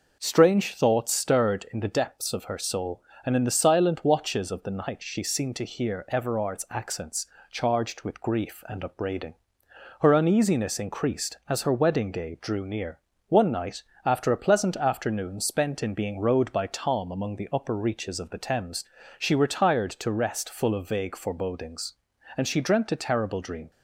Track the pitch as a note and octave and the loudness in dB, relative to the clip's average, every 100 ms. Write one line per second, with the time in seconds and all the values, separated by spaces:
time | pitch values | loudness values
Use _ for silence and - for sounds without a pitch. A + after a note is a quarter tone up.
0 | _ _ - - E3 G3+ - - A#2+ A2+ | _ _ 2 8 8 8 0 2 4 4
1 | - - - C3 A2 G2 - A2+ G#2 C#3 | 0 -2 2 2 4 0 -4 -6 -2 -2
2 | B2 _ - G2 - F#2 - G2 F2+ F2 | -2 _ -6 -6 -6 -8 -4 -4 -4 -8
3 | _ - - B2+ A#2+ - D#3+ E3 F3+ E3 | _ -10 0 2 2 4 6 6 4 2
4 | C#3+ D3+ - G#2 F#2 F#2 - G2 - G2+ | 2 2 2 -4 -4 -6 -6 -6 -6 -8
5 | - - - - C3+ A#2+ A#2 - A#2 F#2+ | -8 -6 -4 -2 -4 -4 -8 -2 -2 -2
6 | - B2+ B2 A2+ G2+ F#2 - A2 - - | -2 -2 0 -2 -2 -4 -8 -8 -6 -10
7 | D#2+ - - - - - A#2+ A#2 A2+ - | -8 -8 -10 -16 -16 -2 2 2 0 -6
8 | G2+ - - A#2 G2+ - - G#2 F#2 - | -10 -4 -2 0 -2 -8 -10 -8 -8 -6
9 | G2 F#2+ F2 - _ _ _ - - - | -4 -4 -8 -14 _ _ _ -20 -20 2
10 | D3+ D3+ D#3+ G#3 G3+ D3 G2+ - G2+ - | 6 6 6 4 4 2 0 -4 -6 -2
11 | D3 - - - - C3+ D3 B2 D#3 D3 | -2 -2 -8 -10 -6 -2 0 2 2 2
12 | G2+ F2+ E2 E2 - G#2 F#2+ G#2+ F2 - | -2 -4 -8 -8 -2 -2 -2 -4 -4 -8
13 | _ _ _ F#3 G3+ F#2+ F2+ - _ _ | _ _ _ 4 4 0 -4 -8 _ _
14 | C3+ B2+ - A#2 - G3+ F#3+ F3+ C#3 - | 0 2 2 2 4 4 2 0 -2 0
15 | A#2+ G#2+ F#2 G2+ - - D3 C#3 A2+ G2+ | -2 -2 -4 -4 -4 0 -2 -2 -4 -2
16 | G#2 G2 A2 C3 C3 G2+ G2 - - A#2+ | -4 0 2 4 2 0 -4 -4 -2 -2
17 | F2+ F#2+ G2+ G2+ G#2 C#3 - G#2+ A2+ G#2+ | -2 -4 -4 -4 -4 -4 -2 -2 -2 -2
18 | - F2+ - - - B2+ F2 - - - | -8 -8 -8 -10 -4 -4 -4 -10 -12 -20
19 | - - - C#3+ C#3+ - F#3+ C#3+ F#2+ - | -20 -8 0 4 4 4 4 4 0 -2
20 | A#2+ G#2+ A2+ - - - A#2 G#2 F2+ G#2 | -2 0 -2 -2 -10 -2 0 0 -2 -4
21 | F#2+ - G#2 F2 F#2+ F2 D#2+ E2 - _ | -4 -6 -8 -4 -4 -4 -10 -8 -10 _
22 | _ _ - - C3 D#3 C3+ G#3+ A3 D3+ | _ _ -10 -4 0 0 2 2 2 -4
23 | - A#2+ G#2 G2 F2+ E2 D#2 _ | 0 0 0 -4 -6 -10 -10 _